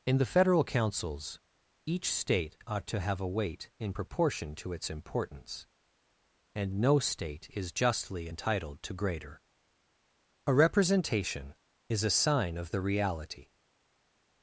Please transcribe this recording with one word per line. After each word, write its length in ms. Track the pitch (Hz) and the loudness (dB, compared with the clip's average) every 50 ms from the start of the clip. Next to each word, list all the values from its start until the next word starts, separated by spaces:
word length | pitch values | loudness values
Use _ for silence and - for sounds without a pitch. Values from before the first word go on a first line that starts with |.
| _ | _
In 100 | 131 131 | 4 4
the 80 | 131 131 | 4 4
federal 380 | - - 180 185 185 180 170 123 | 4 4 4 6 6 6 4 4
councils, 760 | - - 123 113 107 - - - 82 73 73 - - - - _ _ _ _ _ _ _ _ _ | 2 2 2 2 2 0 -2 -4 -4 -6 -6 -8 -12 -14 -14 _ _ _ _ _ _ _ _ _
each 260 | 156 170 180 - - | -4 -4 -2 -2 -2
State 460 | - - - - 117 92 82 78 - _ - | -2 -2 0 2 2 2 2 -2 -8 _ -8
ought 220 | - 110 101 - | -6 -6 -4 -4
to 120 | - - 104 | -2 -4 -2
have 220 | 85 104 98 92 | 0 0 -2 0
a 60 | 95 | -2
weight 420 | 90 92 110 107 85 78 - - - _ | -2 0 0 -2 -2 -4 -8 -14 -18 _
in 160 | _ 113 101 | _ -6 -6
proportion 640 | 95 - 90 - - - 170 147 - - - 76 76 | -4 -4 -6 -6 0 0 0 0 0 -2 -8 -8 -8
to 180 | - - 92 | -8 -6 -6
its 180 | 87 80 - - | -6 -6 -6 -8
importance; 760 | 82 80 - - - 123 101 - 76 69 65 - - - - _ _ _ _ _ _ _ _ _ _ _ _ _ _ _ _ _ _ | -8 -8 -10 -4 -4 -4 -4 -4 -8 -16 -14 -14 -14 -14 -16 _ _ _ _ _ _ _ _ _ _ _ _ _ _ _ _ _ _
and 240 | 104 101 95 98 98 | -4 -4 -2 0 2
no 220 | 113 131 147 143 | 4 4 4 4
State 500 | - - - - - 78 73 82 - - | 2 -2 -4 -4 -6 -8 -8 -10 -14 -10
is 220 | - 104 92 85 | -6 -6 -6 -4
justly 580 | - - 123 123 113 - - - 98 87 82 | -2 0 0 2 2 0 -6 -6 -8 -6 -6
entitled 560 | 82 82 - - 113 110 95 - 76 73 - | -8 -8 -4 -2 -2 -2 -2 -2 -6 -10 -12
to 120 | - - 95 | -10 -10 -4
greater. 460 | 90 101 95 85 78 - 71 69 - _ _ _ _ _ _ _ _ _ _ _ _ _ _ _ _ _ _ _ _ _ | -2 -2 -2 -2 -4 -8 -12 -16 -18 _ _ _ _ _ _ _ _ _ _ _ _ _ _ _ _ _ _ _ _ _
A 60 | 143 131 | 4 6
representation 1000 | 131 156 165 - 202 190 165 196 190 - - 117 104 92 - - 82 69 69 - _ _ _ _ _ _ _ | 6 6 6 6 4 4 6 4 2 2 2 0 0 0 -2 -6 -8 -10 -12 -14 _ _ _ _ _ _ _
is 120 | 110 101 | -2 0
a 80 | 107 104 | 2 2
sign 480 | - - - 151 147 135 101 87 82 | 2 2 2 2 2 2 2 0 -2
of 140 | 85 85 - | -4 -4 -2
the 100 | - 98 | -2 0
reality. 680 | 92 98 101 101 104 98 87 80 78 - - - - _ _ _ _ _ _ _ _ _ _ _ _ _ _ _ _ _ _ _ | 0 2 2 2 2 0 -2 -4 -8 -10 -14 -16 -16 _ _ _ _ _ _ _ _ _ _ _ _ _ _ _ _ _ _ _